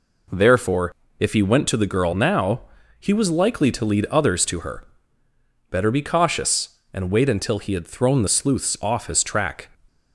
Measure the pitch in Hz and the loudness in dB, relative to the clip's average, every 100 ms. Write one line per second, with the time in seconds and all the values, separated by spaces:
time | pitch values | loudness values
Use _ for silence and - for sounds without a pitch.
0 | _ _ _ 90 110 127 - 90 87 - | _ _ _ 2 6 6 2 -2 -2 -8
1 | _ _ 104 110 98 127 - 117 98 95 | _ _ 0 2 4 2 2 -2 0 0
2 | 87 92 139 196 95 120 - - _ _ | 0 0 0 0 -2 -4 -8 -20 _ _
3 | - 208 196 160 202 - 135 - 107 104 | -2 0 0 2 0 2 0 0 0 0
4 | 101 147 139 90 - 87 76 - - _ | 2 0 2 0 -2 -4 -8 -12 -16 _
5 | _ _ _ _ _ _ _ 92 107 135 | _ _ _ _ _ _ _ -2 0 0
6 | 143 165 165 - - - - _ _ 95 | -2 0 2 0 -2 -4 -6 _ _ -6
7 | 90 104 139 98 - 104 - 95 82 - | 0 2 2 0 -2 -4 -4 -6 -6 -2
8 | 123 139 95 - 139 117 - - 101 120 | 0 2 0 0 0 0 -2 -4 -4 -4
9 | - - - 107 92 - - _ _ _ | -2 -4 -2 -2 -4 -6 -20 _ _ _
10 | _ | _